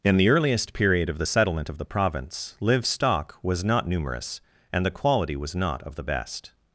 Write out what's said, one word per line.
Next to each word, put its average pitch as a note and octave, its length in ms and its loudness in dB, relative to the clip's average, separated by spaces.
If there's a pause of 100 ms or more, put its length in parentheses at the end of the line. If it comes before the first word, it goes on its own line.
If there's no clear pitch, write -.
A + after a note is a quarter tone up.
In G2 140 6
the F#2+ 120 6
earliest C#3+ 440 2
period F2+ 360 2
of D#2 100 -6
the D#2+ 80 -2
settlement F2 420 2
of D#2 120 -10
the - 60 -8
province E2 760 -4
live A#2 260 2
stock G2 560 -2
was F2+ 220 -2
not A2+ 240 0
numerous C#2+ 520 -4 (300)
and F2+ 140 0
the F2+ 60 2
quality F2+ 460 0
was D2 200 -6
not F2+ 280 -2
of C#2 120 -12
the - 60 -8
best. C#2+ 500 -6 (240)